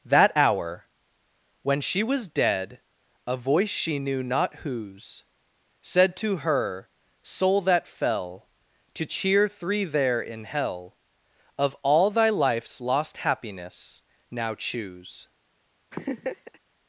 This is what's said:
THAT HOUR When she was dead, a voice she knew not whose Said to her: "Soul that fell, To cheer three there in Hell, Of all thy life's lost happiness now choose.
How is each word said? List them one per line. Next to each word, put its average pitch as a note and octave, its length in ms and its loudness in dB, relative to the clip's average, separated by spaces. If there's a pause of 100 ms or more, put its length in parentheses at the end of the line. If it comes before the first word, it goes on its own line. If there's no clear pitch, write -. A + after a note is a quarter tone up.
THAT D3+ 280 6
HOUR G2 520 2 (760)
When C#3 180 0
she G3 240 0
was A#3+ 240 -2
dead, G#2+ 500 0 (480)
a B2+ 80 -2
voice C#3+ 340 2
she D3+ 300 -2
knew C3+ 240 -2
not C3 340 -2
whose G#2 680 -10 (560)
Said F#3 360 2
to G#3 200 0
her: B2 540 -2 (320)
"Soul F#3+ 400 2
that F3 240 2
fell, G2+ 640 -4 (420)
To D#3+ 140 -4
cheer G3 420 2
three G3+ 360 -2
there C3+ 360 2
in A2 240 -10
Hell, G2+ 540 -6 (580)
Of C#3 240 0
all E3 300 4
thy A3 180 2
life's C3+ 500 0
lost B2+ 400 -2
happiness G2+ 840 -6 (260)
now A2+ 260 -4
choose. F#2 760 -6 (1600)